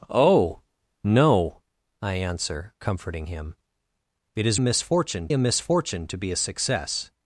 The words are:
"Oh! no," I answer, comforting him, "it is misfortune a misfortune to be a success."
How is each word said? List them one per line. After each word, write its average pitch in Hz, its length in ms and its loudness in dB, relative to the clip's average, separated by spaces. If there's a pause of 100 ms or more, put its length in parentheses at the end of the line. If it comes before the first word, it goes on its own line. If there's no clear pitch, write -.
"Oh! 131 520 4 (420)
no," 107 580 4 (400)
I 98 140 -4
answer, 87 640 -6
comforting 85 480 -6
him, 78 280 -10 (800)
"it 110 120 0
is 113 120 2
misfortune 123 720 0
a 139 60 2
misfortune 123 720 0
to 98 100 -8
be 92 140 -4
a 87 40 -2
success." - 760 -4 (140)